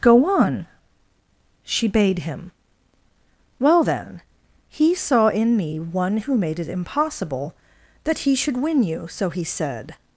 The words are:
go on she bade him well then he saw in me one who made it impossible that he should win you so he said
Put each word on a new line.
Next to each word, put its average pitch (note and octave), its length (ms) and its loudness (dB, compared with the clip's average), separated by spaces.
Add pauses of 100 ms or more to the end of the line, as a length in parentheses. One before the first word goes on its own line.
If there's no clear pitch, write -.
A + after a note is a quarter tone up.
go A#3+ 240 8
on G#3 400 0 (960)
she - 240 -2
bade G3 320 2
him D3 320 -10 (1080)
well D#4 240 4
then E3+ 420 -2 (480)
he D#4+ 240 2
saw A#3+ 320 2
in A3+ 300 2
me D#3 240 -2
one F3+ 380 -2
who B3+ 200 -2
made D#3+ 220 -2
it F3+ 80 -6
impossible E3+ 880 -6 (480)
that G#3+ 140 -2
he C#4 180 0
should B3+ 220 -2
win D4 260 2
you D#3+ 240 -6
so F#3 220 -4
he E3 120 -6
said C#3 540 -6 (200)